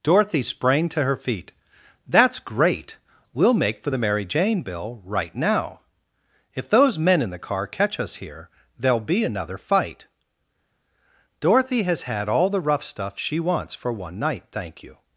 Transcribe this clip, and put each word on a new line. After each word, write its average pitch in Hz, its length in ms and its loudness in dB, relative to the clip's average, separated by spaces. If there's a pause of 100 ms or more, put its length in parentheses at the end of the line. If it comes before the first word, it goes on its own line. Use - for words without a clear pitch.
Dorothy 190 380 4
sprang 139 480 2
to 151 140 0
her 131 140 0
feet. 101 360 -4 (540)
"That's 214 320 4
great! 117 580 0 (360)
We'll 196 200 4
make 113 300 0
for 143 80 -2
the 135 80 -2
Mary 104 260 0
Jane, 175 380 0
Bill, 98 420 -8
right 92 320 -4
now. 151 440 -2 (760)
If - 160 -8
those 240 280 4
men 165 240 4
in 104 80 -2
the 87 160 -10
car 98 200 -2
catch - 340 -2
us 104 160 -6
here 80 340 -14 (280)
there'll 117 280 0
be 208 200 0
another 95 320 -4
fight. 139 480 -2 (1300)
Dorothy 240 440 2
has 175 180 -2
had 104 260 -2
all 143 220 2
the 196 100 -2
rough 147 240 0
stuff - 340 -8
she 156 220 -4
wants 170 340 -2
for - 180 -6
one 95 280 -8
night, 131 320 -4
thank 87 320 -8
you!" 65 140 -20 (180)